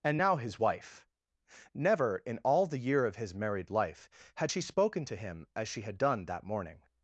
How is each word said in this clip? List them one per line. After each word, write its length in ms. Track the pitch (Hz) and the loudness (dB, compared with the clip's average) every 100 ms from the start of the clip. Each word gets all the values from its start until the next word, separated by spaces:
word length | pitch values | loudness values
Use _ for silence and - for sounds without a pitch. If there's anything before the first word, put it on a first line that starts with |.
And 160 | 151 151 | 2 2
now 200 | 190 170 | 2 2
his 220 | 117 - | -2 2
wife! 480 | 107 87 - - _ _ _ _ _ - - | 2 2 -8 -20 _ _ _ _ _ -20 -14
Never 440 | 135 160 208 120 92 | -2 2 4 2 0
in 220 | - 113 | -4 -2
all 280 | 127 151 190 | 2 4 2
the 100 | 143 | -2
year 280 | 123 139 | 2 2
of 100 | 120 | 2
his 180 | 98 107 | -2 -8
married 340 | 92 107 101 87 | -4 -2 -2 0
life 400 | 104 92 76 - - - | 0 0 -4 -20 -20 -18
had 160 | - 156 | -4 -2
she 120 | 185 | -2
spoken 440 | - - 208 190 | -2 2 2 0
to 120 | 139 98 | -6 -8
him 300 | 104 82 - | -8 -10 -10
as 140 | - 110 | -8 -6
she 140 | 117 | -6
had 160 | 107 98 | -8 0
done 260 | 139 117 | 0 0
that 200 | 87 87 | -4 -8
morning. 380 | 92 107 82 73 _ _ | -4 -6 -6 -14 _ _